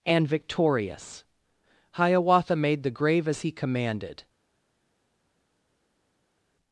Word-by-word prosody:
And 165 -2 +3
victorious 150 - -2 0.7
Hiawatha 180 0 +3
Made 150 -2 0
the 135 - -2
grave 155 +6 0
as 150 -3 -2
he 165 - -4
commanded. 125 -8 -5
155 Hz, 80 wpm, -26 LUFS, 135-170 Hz, 0.7 s, And